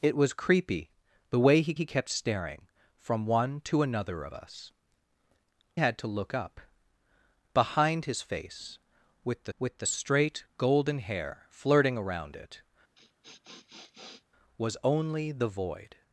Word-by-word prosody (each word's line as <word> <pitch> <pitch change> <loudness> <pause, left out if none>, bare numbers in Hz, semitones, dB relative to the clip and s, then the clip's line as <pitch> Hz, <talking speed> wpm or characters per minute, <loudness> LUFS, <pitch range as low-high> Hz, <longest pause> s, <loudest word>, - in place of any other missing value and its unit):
It 150 0 +3
was 140 -3 +4
creepy 180 - +2 0.4
the 120 - +2
way 140 +5 +9
he 160 0 -2
he 165 0 -3
kept 135 -3 -2
staring 95 -10 -3 0.3
from 110 -2 -3
one 120 +6 +1
to 155 -1 +2
another 100 - -3
of - - -12
us. - - -14 1.0
Had - - +2
to - - -6
look 105 -2 -5
up. - - -5 0.9
Behind 155 +1 +3
his 130 -6 -3
face, - - -9 0.4
with 120 0 -4
the - - -9
with 125 -1 -4
the - - -3
straight 145 +2 +2
golden 140 +3 +3
hair 120 - -7
flirting 135 -3 +4
around 85 -8 -6
it, - - -16 2.0
was 115 -1 -3
only 155 +2 +1
the 125 -5 -1
Void. 95 -4 -8
130 Hz, 135 wpm, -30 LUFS, 110-150 Hz, 2.0 s, way